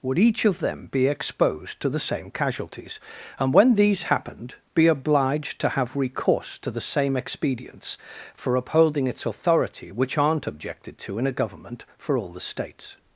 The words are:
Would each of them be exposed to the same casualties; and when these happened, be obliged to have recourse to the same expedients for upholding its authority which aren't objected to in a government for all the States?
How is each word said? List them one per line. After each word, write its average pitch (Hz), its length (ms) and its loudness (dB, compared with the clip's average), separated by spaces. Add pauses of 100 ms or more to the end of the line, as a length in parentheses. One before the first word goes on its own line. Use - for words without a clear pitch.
Would 131 140 0
each 226 280 4
of 196 140 2
them 92 280 -2
be 131 200 2
exposed 107 720 -2
to 139 80 0
the 143 100 -2
same 92 320 -6
casualties; 117 680 -4 (380)
and 135 160 0
when 226 220 8
these 208 280 4
happened, - 520 -2 (180)
be 165 140 6
obliged 147 760 2
to 131 80 2
have - 260 -2
recourse - 640 -2
to - 120 -4
the 113 100 -6
same 139 340 0
expedients - 800 -6 (360)
for 123 220 -2
upholding 151 500 2
its 123 200 -4
authority 123 680 0
which 117 260 -2
aren't 151 300 2
objected - 520 -10
to 101 200 -6
in 131 80 0
a 135 40 0
government 117 540 -6 (120)
for 139 200 -2
all 92 160 -4
the 87 60 -10
States? - 580 -8 (180)